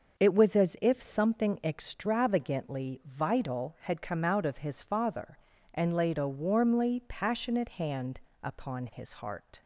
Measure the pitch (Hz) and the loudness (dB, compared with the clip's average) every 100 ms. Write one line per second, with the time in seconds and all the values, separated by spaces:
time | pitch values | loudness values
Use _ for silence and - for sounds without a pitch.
0 | _ _ 196 185 214 208 185 - 240 254 | _ _ 4 6 6 6 4 4 2 2
1 | - - 214 226 214 196 156 - - - | -2 0 0 2 -2 0 -4 -6 -10 -6
2 | 202 220 247 190 120 135 - 135 131 131 | -2 2 2 2 0 -4 -4 -6 -6 -8
3 | 139 131 156 247 180 123 135 - - 170 | -12 -2 2 2 0 -4 -6 -8 -6 -4
4 | - 170 170 208 160 - 147 - - 208 | -2 -2 0 0 0 -4 -8 -8 -4 -2
5 | 233 - - - _ _ - - 170 170 | -2 -4 -12 -18 _ _ -10 -2 0 2
6 | 170 156 143 139 165 220 240 233 240 247 | 2 0 -2 -2 0 4 4 4 2 -2
7 | - - 208 240 - 240 233 - 156 135 | -6 -4 -2 -2 -2 -2 -2 -4 -4 -2
8 | 127 131 - _ - - - 127 123 - | -6 -8 -16 _ -10 -8 -8 -6 -8 -10
9 | 113 - 107 98 _ - | -14 -10 -10 -10 _ -20